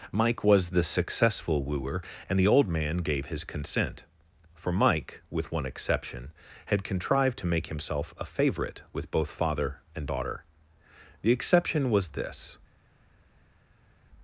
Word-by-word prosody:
Mike 115 +3 +1
was 100 -4 +5
the 90 -2 +3
successful 85 -3 +3
wooer, 70 +4 -4 0.3
and 95 0 +1
the 95 - +5
old 140 +6 +6
man 80 -1 -1
gave 75 -5 -2
his - - -2
consent; 75 0 -1 0.5
for 85 +2 -4
Mike, 90 - +1
with - - -4
one 80 -4 -2
exception, 60 +1 -2 0.4
had 100 -2 +1
contrived 125 +8 +1
to 90 - -4
make 85 -1 0
himself 75 -1 -2
a - - -6
favourite - - -1
with - - -7
both 80 -1 0
father 75 -5 -2
and 75 -3 -6
daughter. - - -5 0.7
The 115 - +3
exception 150 +1 +4
was 100 -6 +2
this. - - -5
85 Hz, 140 wpm, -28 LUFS, 75-100 Hz, 0.7 s, old